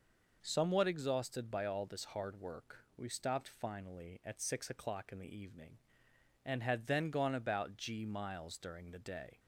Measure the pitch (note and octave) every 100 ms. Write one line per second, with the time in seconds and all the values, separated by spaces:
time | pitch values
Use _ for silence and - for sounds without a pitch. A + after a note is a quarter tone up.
0 | _ _ _ _ - - E3+ F#3 F#3 E3
1 | C3+ C3 B2+ - A#2 G#2+ G2+ G2 G2+ G2
2 | - G#2+ G2 G2 F#2 D2+ - - - -
3 | A#2+ - C3 C3+ - - A2+ G2+ F#2+ F2+
4 | E2+ F2+ - - - - - C3+ - G2
5 | - F#2+ F#2 G#2 F#2+ G#2 D#2+ - _ _
6 | - _ _ _ - C3 A#2+ A#2+ A#2 C#3+
7 | D#3+ C#3+ C#3 C3 A2+ G2+ D#2 G2+ - A2
8 | A2 G2+ G2+ F#2 D#2+ - F2+ E2+ F2 F#2
9 | F#2+ F2 C2 -